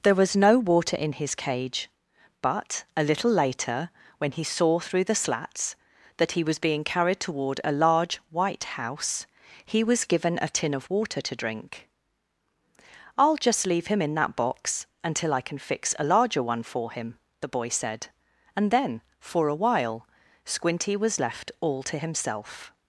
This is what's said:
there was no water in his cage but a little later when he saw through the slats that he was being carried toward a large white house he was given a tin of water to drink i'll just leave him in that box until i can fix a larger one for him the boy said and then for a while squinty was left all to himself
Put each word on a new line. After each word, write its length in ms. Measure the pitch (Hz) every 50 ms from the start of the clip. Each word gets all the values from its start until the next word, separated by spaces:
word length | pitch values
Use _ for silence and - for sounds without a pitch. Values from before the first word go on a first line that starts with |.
| -
there 120 | 208 196
was 200 | 185 190 185 -
no 220 | 202 196 208 233
water 400 | 262 226 175 170 170 170 - -
in 160 | - 156 151 135
his 220 | - 151 135 -
cage 520 | - - 147 127 123 127 131 - - - - _ _ _ _ _ _ - _ _ _
but 440 | - 131 151 208 - _ - - - _ _
a 60 | 160 151
little 260 | 147 151 - - 240
later 640 | 226 175 143 131 123 - - - 117 127 165 175 _ _ - - _
when 140 | _ 147 143
he 120 | 135 165 156
saw 360 | - - - 180 160 160 170
through 240 | - - - 185 190
the 180 | - 220 -
slats 540 | - - 123 113 - - _ - - - - _ _ _ _ _ _ - _
that 160 | - 165 -
he 120 | - 175 160
was 140 | 156 156
being 280 | - - 160 151 151 151
carried 340 | - - 180 175 175 185 _
toward 400 | - - 151 139 135 135 135 - -
a 160 | 151 147 143
large 360 | 160 165 165 165 170 170 - - _ _
white 500 | 160 165 185 196 - _ - - - -
house 460 | 120 117 135 - - - - - - _ _ _ _ - - - -
he 180 | - - 220 226
was 220 | 214 240 226 -
given 340 | - 175 165 - 170 170 -
a 60 | -
tin 260 | 160 - - - 151 143
of 160 | 135 - -
water 300 | 185 202 220 - - 143
to 160 | - - 131
drink 540 | 117 123 113 110 110 - - - - - _ _ _ _ _ _ _ _ _ _ _ _ _ _ _ _ _ _ _ _ - - - - - _
i'll 200 | - 277 302 320
just 280 | 294 - 247 226 - -
leave 220 | 185 175 170 170
him 140 | - 214 208
in 120 | 160 147 151
that 240 | 156 151 - -
box 480 | - 120 123 - _ - - - - - _ _ _ -
until 300 | 170 151 - - 160 143
i 80 | 127
can 160 | - - 151
fix 360 | 139 - - - - - - - -
a 80 | 151
larger 360 | 147 180 214 254 233 - 143 123
one 200 | 117 120 117 113
for 280 | - - 127 117 113
him 260 | - 120 117 117 117 _ _ _ _ _
the 100 | - 131
boy 160 | - 123 117
said 400 | 120 - - - 113 110 110 - - _ _ _ _ _ _ _ _ _
and 160 | 196 208 202
then 300 | 220 254 277 170 117 113 _ _ _ _
for 300 | - - - 170 156 147
a 100 | 147 156
while 480 | 202 240 240 175 123 117 113 113 - _ _ _ _ _ _ _ _
squinty 500 | - - - - 170 156 170 - 202 202
was 240 | 202 214 226 208 -
left 320 | 131 117 - - - - - _
all 240 | - 160 139 131 135
to 140 | - -
himself 760 | 143 156 160 160 - - - 110 107 104 - - - - - _ _ _